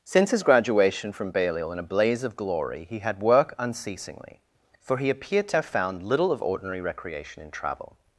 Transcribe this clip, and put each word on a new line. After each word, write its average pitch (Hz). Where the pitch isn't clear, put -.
Since 190
his 214
graduation 107
from 98
Balliol 85
in 87
a 85
blaze 107
of 127
glory 80
he 113
had 98
work 120
unceasingly, -
for 131
he 135
appeared 196
to 170
have 156
found 95
little 143
of 120
ordinary 92
recreation 80
in 78
travel. -